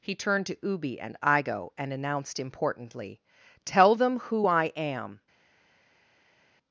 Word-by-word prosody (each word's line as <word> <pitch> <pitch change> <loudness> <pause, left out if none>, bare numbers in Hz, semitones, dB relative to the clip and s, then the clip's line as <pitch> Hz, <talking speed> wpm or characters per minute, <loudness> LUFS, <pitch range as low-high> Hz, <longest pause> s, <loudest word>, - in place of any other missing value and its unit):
He 200 -1 -6
turned 200 0 0
to 180 - -7
Ubi 165 -11 -4
and 110 0 -11
Igo 145 0 +1
and 140 -1 -6
announced 140 +1 -5
importantly: 130 -3 -7 0.4
"Tell 195 +2 +8
them 250 +1 +2
who 220 -4 0
I 170 -3 +4
am." 125 -10 -6
150 Hz, 125 wpm, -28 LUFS, 135-195 Hz, 0.4 s, Tell